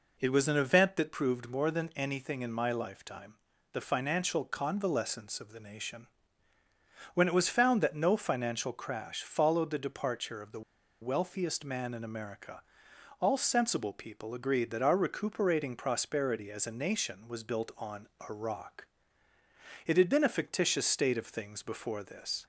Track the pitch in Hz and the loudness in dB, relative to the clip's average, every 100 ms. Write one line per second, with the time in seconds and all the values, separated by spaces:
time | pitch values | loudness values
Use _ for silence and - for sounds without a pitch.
0 | _ _ 131 139 139 147 135 180 190 190 | _ _ 2 4 4 2 8 8 8 2
1 | 151 - 135 123 117 127 156 160 160 - | -2 0 2 2 -2 0 0 0 -4 -4
2 | 139 139 131 135 120 113 120 120 101 98 | -4 -4 -4 -4 -2 0 0 0 -2 -8
3 | - 95 101 - _ _ _ 135 - 131 | -14 -14 -14 -20 _ _ _ -8 -2 -2
4 | 139 175 180 170 131 - 147 196 190 135 | 0 0 0 -2 -2 -2 -2 0 2 0
5 | 104 - 104 - 104 110 104 107 - 117 | 0 -6 -10 -12 -12 -14 -14 -10 -10 -10
6 | 113 _ _ _ _ _ _ _ _ - | -18 _ _ _ _ _ _ _ _ -20
7 | - - 175 180 - - 247 240 151 151 | -2 4 6 6 4 4 6 6 4 4
8 | 165 214 - 131 120 117 131 - - 117 | 2 4 2 0 0 -2 -4 -6 -6 -6
9 | 104 - - - 156 170 156 147 135 - | -6 -10 -6 4 4 4 0 -2 -4 -4
10 | 135 120 - 110 104 113 110 _ _ _ | -4 -4 -6 -8 -10 -12 -14 _ _ _
11 | 117 139 180 190 170 - 143 127 123 120 | -2 0 0 -2 -2 -4 -6 -4 -4 -6
12 | 113 110 104 98 - 95 _ _ - - | -6 -6 -8 -10 -14 -16 _ _ -20 -20
13 | - - 185 180 - 240 233 143 107 - | -20 0 2 2 2 2 2 0 -2 -6
14 | 113 104 110 120 131 131 113 113 135 185 | -14 -10 -8 -4 2 2 2 2 4 4
15 | 175 - 214 - 190 160 139 123 135 120 | 2 -2 -4 0 2 2 0 -4 -2 -2
16 | - 147 135 113 101 104 117 113 156 214 | -2 0 0 -2 -4 -6 -6 -4 -2 -2
17 | - 95 113 117 110 113 113 - 110 104 | -4 -8 -8 -8 -4 -2 -2 -6 -8 -8
18 | 107 _ - 104 113 101 - - - _ | -14 _ -12 -6 -4 -6 -8 -16 -20 _
19 | _ _ _ _ _ _ - - - 160 | _ _ _ _ _ _ -20 -10 2 4
20 | 180 277 285 - 151 - 165 - - - | 6 4 2 0 -4 0 0 2 0 2
21 | 135 117 - - 104 104 - 107 - 107 | 2 2 -4 -8 -8 -10 -8 -6 -6 -6
22 | 98 101 95 - | -8 -12 -8 -8